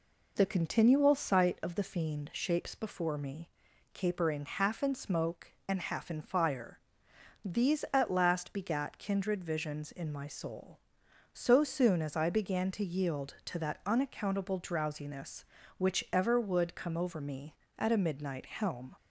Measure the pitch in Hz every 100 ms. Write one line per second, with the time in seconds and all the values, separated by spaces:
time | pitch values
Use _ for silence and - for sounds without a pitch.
0 | _ _ _ - 196 175 165 - 226 277
1 | 285 285 - 185 180 - 175 175 190 175
2 | 160 147 143 - - 170 - - 214 -
3 | 165 147 139 147 165 _ _ _ _ -
4 | 180 175 165 147 143 - 196 214 277 269
5 | - 170 165 170 - _ - 190 - 151
6 | - 156 - 185 165 131 - - _ _
7 | _ - - - 190 175 254 302 - 269
8 | 254 180 180 180 - 196 185 147 147 -
9 | - 202 208 208 170 156 151 147 151 -
10 | 160 147 143 - 135 113 - - _ _
11 | _ - _ - - 254 302 - 240 175
12 | 156 160 160 196 202 180 190 - 190 180
13 | 180 147 139 - - 165 151 - - 233
14 | 269 - 202 196 185 190 - 170 151 147
15 | 143 143 - - - - - - 185 -
16 | - 180 196 240 208 180 170 - 170 165
17 | 180 165 143 135 151 _ _ - 220 220
18 | 175 143 147 131 - - 196 120 131 185
19 | _